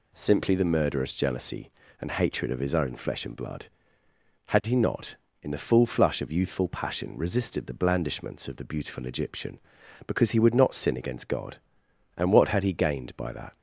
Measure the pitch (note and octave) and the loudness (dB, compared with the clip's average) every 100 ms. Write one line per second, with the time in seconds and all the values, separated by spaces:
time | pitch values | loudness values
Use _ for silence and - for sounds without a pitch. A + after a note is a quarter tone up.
0 | _ - - G2+ - F#2 F2+ D#2+ D2 C2+ | _ -6 2 4 4 2 4 2 2 0
1 | C2 - C2+ B1 - G#1+ - _ - _ | -4 -2 -2 0 -4 -6 -12 _ -20 _
2 | D2 - F2+ - A#1+ B1 C#2 D#2+ C#2 A#1+ | -8 0 0 0 -4 -2 0 0 -2 -4
3 | - A#1+ - A1+ A1 G1+ - _ _ _ | -6 -4 -8 -8 -10 -10 -14 _ _ _
4 | _ _ _ _ - G#2 A2+ B2+ G2 - | _ _ _ _ 0 0 2 2 2 0
5 | - - _ _ D2+ C#2+ - A#2 A#2+ - | -10 -14 _ _ -8 -8 4 4 4 4
6 | F2 - C2 E2 F#2 - F#2 - - - | 2 2 -2 0 0 0 -2 -2 -4 -4
7 | G#1+ G#1+ F2 A2 - - B1 B1 F2+ F2+ | -6 -4 -2 0 0 -4 -6 0 2 2
8 | D2+ - G#1 G1+ - C2+ B1+ D2+ - - | 0 -4 -8 -10 -10 -10 -6 -6 -6 -8
9 | B1+ C2+ D2+ - - G1+ _ _ - - | -6 -4 -6 -6 -8 -12 _ _ -20 -20
10 | - G2+ A2+ A2+ A#2 A#2+ C3 - - B1+ | -6 2 2 6 4 6 4 4 0 -2
11 | C2 B1 - A#1+ G1+ - _ _ _ _ | -6 -8 -4 -4 -6 -14 _ _ _ _
12 | _ - F2+ A2 E2 G2+ F#2+ E2 E2 C#2+ | _ -2 6 6 6 2 0 0 0 0
13 | B1 - A#1 A1 G#1+ _ | -8 -8 -8 -8 -14 _